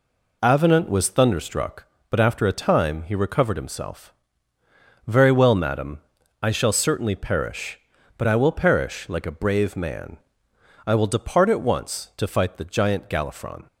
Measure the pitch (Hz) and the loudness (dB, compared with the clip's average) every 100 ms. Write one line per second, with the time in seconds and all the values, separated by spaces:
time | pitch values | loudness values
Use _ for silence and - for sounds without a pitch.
0 | _ _ _ _ 117 143 170 165 190 98 | _ _ _ _ 2 4 6 4 4 0
1 | - - 127 87 - 76 58 - _ _ | 0 4 4 2 -4 -6 -6 -8 _ _
2 | _ 104 113 - 104 - - 160 80 78 | _ 2 2 2 -2 0 2 2 2 -4
3 | 82 101 98 - 117 82 65 - 50 - | -6 -2 -2 0 0 -2 -8 -10 -12 -12
4 | - _ _ _ _ _ _ _ _ _ | -20 _ _ _ _ _ _ _ _ _
5 | - 117 135 131 127 101 76 69 69 73 | 0 4 6 6 6 4 0 -4 -8 -12
6 | _ _ _ _ 107 104 117 - - 151 | _ _ _ _ -4 0 0 0 -2 -2
7 | 110 95 - 85 58 - - - _ _ | -4 -4 -4 -4 -4 -8 -14 -16 _ _
8 | _ - 113 110 143 - 180 104 65 - | _ -4 0 2 0 0 0 0 -2 -10
9 | - 85 82 73 104 101 104 - 85 53 | -8 -6 -6 -4 -2 0 0 -2 -6 -8
10 | 50 78 _ _ _ _ _ _ - 110 | -14 -18 _ _ _ _ _ _ -2 0
11 | 107 110 - 175 196 214 120 76 - - | 0 -2 0 2 2 2 0 -2 -4 -14
12 | - - 104 - 92 - 82 - 104 98 | -14 -8 -2 0 -2 -4 -6 -2 0 -2
13 | - 80 71 - - - - _ | -4 -6 -6 -10 -14 -14 -20 _